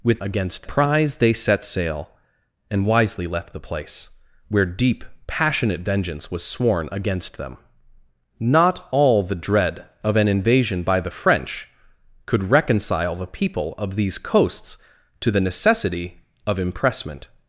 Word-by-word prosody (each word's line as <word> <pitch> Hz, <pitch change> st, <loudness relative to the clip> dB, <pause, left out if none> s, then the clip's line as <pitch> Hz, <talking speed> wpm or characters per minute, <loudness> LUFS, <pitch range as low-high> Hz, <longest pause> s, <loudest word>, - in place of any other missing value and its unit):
With 115 Hz, -3 st, +1 dB
against 95 Hz, -3 st, -3 dB
prize 145 Hz, 0 st, +2 dB
they 115 Hz, -1 st, +4 dB
set 105 Hz, -2 st, +2 dB
sail, 85 Hz, -7 st, -3 dB, 0.6 s
and 100 Hz, -1 st, -1 dB
wisely 110 Hz, -5 st, +2 dB
left 85 Hz, 0 st, -7 dB
the -, -, -10 dB
place, -, -, -6 dB, 0.4 s
where 100 Hz, -2 st, +3 dB
deep 110 Hz, +7 st, -1 dB, 0.2 s
passionate 120 Hz, -, 0 dB
vengeance 90 Hz, -5 st, -3 dB
was 90 Hz, 0 st, +3 dB
sworn 100 Hz, -8 st, +2 dB
against 95 Hz, -2 st, -3 dB
them. -, -, -11 dB, 0.8 s
Not 165 Hz, +10 st, +3 dB
all 130 Hz, -7 st, +4 dB
the 100 Hz, +2 st, -5 dB
dread 85 Hz, -, -1 dB, 0.2 s
of 105 Hz, 0 st, 0 dB
an 105 Hz, -1 st, +4 dB
invasion 100 Hz, -1 st, +2 dB
by 95 Hz, 0 st, +2 dB
the 90 Hz, 0 st, -7 dB
French -, -, 0 dB, 0.6 s
could 95 Hz, +5 st, -2 dB
reconcile 105 Hz, -, +2 dB
the 90 Hz, 0 st, -8 dB
people 190 Hz, -, -4 dB
of 100 Hz, -2 st, -6 dB
these 100 Hz, -4 st, +1 dB
coasts -, -, +1 dB, 0.4 s
to 120 Hz, -, +1 dB
the 100 Hz, -, +2 dB
necessity 90 Hz, -, +2 dB, 0.3 s
of 105 Hz, -2 st, -2 dB
impressment. 90 Hz, -1 st, -2 dB
100 Hz, 140 wpm, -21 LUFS, 90-115 Hz, 0.8 s, they